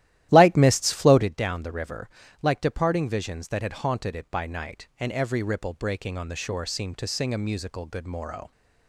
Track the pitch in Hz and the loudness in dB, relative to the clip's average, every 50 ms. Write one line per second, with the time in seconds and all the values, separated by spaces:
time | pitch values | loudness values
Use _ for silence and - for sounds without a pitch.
0 | _ _ _ _ _ _ 147 160 175 180 - 147 139 131 - - - - - - | _ _ _ _ _ _ 10 10 10 10 8 6 6 6 6 4 -4 -6 -6 4
1 | - 151 135 127 113 98 80 - 113 95 90 85 80 85 82 85 80 - - 55 | 6 8 8 8 6 0 -2 -4 -4 -4 -4 -6 -8 -8 -8 -8 -8 -8 -10 -14
2 | - - _ - - - _ _ - 151 139 _ - 147 _ - 165 165 170 175 | -14 -18 _ -20 -20 -20 _ _ -2 -2 -2 _ -2 -4 _ 0 -2 0 0 -2
3 | 156 117 110 107 92 - 85 82 85 - - 104 98 87 - - - 135 127 113 | -2 -2 -4 -4 -4 -6 -10 -10 -8 -6 -6 -6 -6 -6 -8 -6 -4 -4 -4 -4
4 | - 101 82 82 - _ - 90 85 82 85 85 78 - - - - _ _ _ | -6 -8 -8 -8 -12 _ -6 -6 -6 -6 -8 -8 -10 -10 -14 -18 -20 _ _ _
5 | 120 123 110 131 135 117 127 120 104 101 107 98 - 92 85 _ - 104 98 - | -8 -6 -4 -4 -4 -2 -2 -4 -2 -2 -4 -4 -4 -8 -8 _ -6 -6 -6 -6
6 | - 101 92 90 87 85 82 - - - 98 87 85 - - - 104 92 85 - | -6 -8 -8 -8 -8 -8 -8 -8 -6 -6 -6 -6 -6 -8 -8 -8 -8 -8 -8 -8
7 | - 98 - - 139 127 117 107 104 107 107 95 90 92 - 92 85 80 - 92 | -8 -8 -6 -6 -4 -4 -4 -4 -4 -4 -6 -6 -8 -10 -12 -12 -12 -10 -12 -12
8 | 82 90 87 85 80 78 76 101 - - _ _ _ _ _ _ _ | -10 -10 -10 -10 -10 -10 -12 -14 -16 -18 _ _ _ _ _ _ _